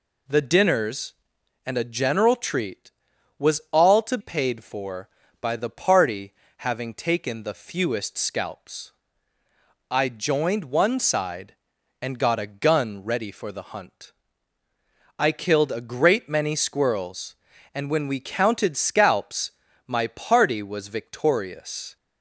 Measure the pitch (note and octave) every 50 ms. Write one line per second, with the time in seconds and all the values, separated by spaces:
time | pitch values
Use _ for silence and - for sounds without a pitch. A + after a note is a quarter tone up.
0 | _ _ _ _ _ - C3+ D3+ C#3 A#2+ E3+ F#3 G#3 F#3+ C#3 A#2 G#2+ G#2+ C3 -
1 | - - _ _ _ _ _ _ _ _ _ _ _ C3+ B2+ B2 A#2 A#2+ A#2 A#2
2 | C3+ C3 D3+ F#3 G#3+ A#3 B3 A#3+ - - - C3+ A2 F#2+ - _ _ - _ _
3 | _ _ _ _ _ _ _ _ C#3 D3+ D3+ - _ _ - D#3 E3+ F#3 G3+ A3
4 | A3 - B3+ G#3+ - - - D#3+ C3+ B2+ A#2+ A2+ - - - G#2 G2 G2 F#2 F#2
5 | F#2+ _ _ _ _ _ _ _ - A#2 A#2 A2+ A#2+ A2+ _ - - - F#3+ F#3+
6 | E3+ B2+ G#2+ G2 G2 G2 _ _ _ _ _ _ - B2+ A#2+ A2 A#2+ A#2 G#2 -
7 | - E3+ E3+ F3 - C3 A#2 A2+ G#2 G#2 G2 - - - - F3 F#3 D#3 A#2 G#2
8 | - - _ - - - - A#2+ F#2+ E2 - _ _ - - - - - _ _
9 | _ _ _ _ _ _ _ _ _ _ _ _ _ _ _ _ _ _ C3 C3
10 | C3+ C3 A#2+ G#2+ - C#3+ C#3+ C#3+ D#3 F3 G3+ G#3+ D#3+ B2+ B2+ D#3 F#3+ A3+ B3+ B3+
11 | - - - G#2+ F#2+ F2+ F2 F#2 G2 - _ _ _ _ _ _ _ _ _ _
12 | - C3 C3 A#2 C3 A#2+ A#2 G#2+ G#2+ G2+ G2+ G2+ - D3+ D#3+ D3+ B2 A2 G2+ G2
13 | F#2+ G#2+ A#2 A#2+ A2+ G2+ - - - G#2 F#2 G2 F#2 - - G#2 F#2 - _ _
14 | - - _ _ _ _ _ _ _ _ _ _ _ _ _ _ _ _ _ _
15 | _ _ _ - D3 D#3 D3+ - - F3+ D#3+ D3+ D3+ C3+ A#2+ A#2+ A#2+ A2+ B2 B2
16 | C#3+ E3+ G3 A#3+ - - D3+ D3+ D3+ D3+ D#3 D3+ - - - C#3+ C#3+ B2+ A2+ G2+
17 | F#2 F2+ F#2 - - - _ _ _ _ _ - _ _ _ C#3 C#3+ C#3 D3+ D#3
18 | D3 C#3 C#3 C3 _ - - - F#3+ G#3+ A#3 - A3+ F3 C#3 - - - - G3+
19 | G#3 F3 A#2 G2+ - _ - - - - _ _ _ _ _ _ _ - B2 A#2
20 | A#2 A2+ _ - - - A3+ B3 A3+ D3+ A#2 G#2 G2+ G2 G#2 G#2 G2 G2+ G#2 A2
21 | _ _ - - - D#3 C3+ A2+ G2 F#2 E2+ D#2+ - - - - - - - _
22 | _ _ _ _